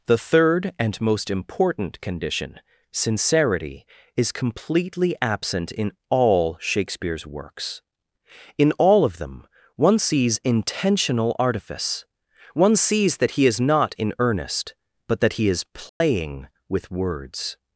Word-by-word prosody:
The 115 - +5
third 165 - +3
and 110 -3 -2
most 110 -2 0
important 100 - -2
condition, 90 -5 -5 0.3
sincerity, 100 - +1 0.3
is 120 -2 +1
completely 170 - -2
absent 95 -4 -2
in 105 -2 -4 0.2
all 90 -10 +3
Shakespeare's 80 -3 -3
works. 75 -1 -9 0.8
In 145 +1 +5
all 195 +5 +6
of 90 -8 -2
them 65 -7 -12 0.3
one 190 - +5
sees 125 - +2
intentional 120 - +1
artifice; 125 -5 -2 0.5
one 195 +8 +5
sees 205 -7 +3
that 125 - +1
he 140 -2 +4
is 120 -1 +3
not 150 +4 +2
in 110 -1 -2
earnest, 105 - -1 0.3
but - - -2
that - - +3
he 110 -3 0
is 90 -3 0
playing 80 - -3 0.2
with - - -4
words. 90 -8 -5
115 Hz, 125 wpm, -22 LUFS, -, 0.8 s, all